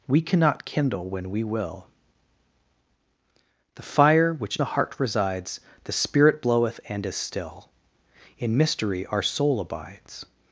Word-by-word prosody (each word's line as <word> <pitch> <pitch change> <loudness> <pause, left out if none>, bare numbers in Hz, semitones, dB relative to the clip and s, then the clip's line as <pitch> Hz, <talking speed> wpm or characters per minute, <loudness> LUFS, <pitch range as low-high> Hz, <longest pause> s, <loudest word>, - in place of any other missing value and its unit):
We 145 +4 +4
cannot 165 -3 +2
kindle 125 - -2
when 95 -1 -7
we 110 +3 -2
will 110 -1 -5 1.9
The - - -15
fire 160 +3 +5
which 115 -11 -5
the - - +1
heart - - -2
resides; 100 -7 -2 0.2
The - - -8
spirit 150 +1 +4
bloweth 120 -1 +1
and 100 -1 -5
is 95 - -5
still, - - -7 0.7
In 115 0 -1
mystery 105 -11 +1
our 105 -2 -2
soul 145 -3 +1
abides. 85 - -11
120 Hz, 130 wpm, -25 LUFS, 100-145 Hz, 1.9 s, fire